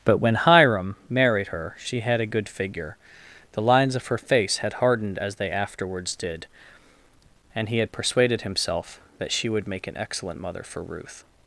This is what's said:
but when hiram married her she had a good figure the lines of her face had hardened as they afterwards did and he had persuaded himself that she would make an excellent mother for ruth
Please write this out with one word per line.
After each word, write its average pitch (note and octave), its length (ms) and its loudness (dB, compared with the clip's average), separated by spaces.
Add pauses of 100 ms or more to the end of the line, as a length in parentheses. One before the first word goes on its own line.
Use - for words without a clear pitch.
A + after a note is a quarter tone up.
but G2+ 140 4
when A2+ 160 4
hiram A2+ 600 6 (140)
married B2 380 2
her E2 260 -8 (100)
she B2 160 -4
had A#2 220 0
a A2+ 40 0
good A2 240 -4
figure E2+ 480 -8 (560)
the A2 80 -2
lines B2+ 340 6
of B2+ 120 -6
her A#2+ 100 0
face A2+ 400 2
had - 160 -4
hardened A2 460 2
as G2+ 180 -4
they F#2+ 140 -4
afterwards F#2 680 -4
did E2 320 -6 (1080)
and A2 140 -2
he A#2 100 0
had A2 120 0
persuaded A#2+ 500 2
himself F2 580 -4 (180)
that - 140 -6
she - 180 -2
would G#2 180 -2
make F#2+ 200 -6
an - 100 -10
excellent - 420 -8
mother F2+ 240 -8
for F2 200 -10
ruth E2 440 -12 (180)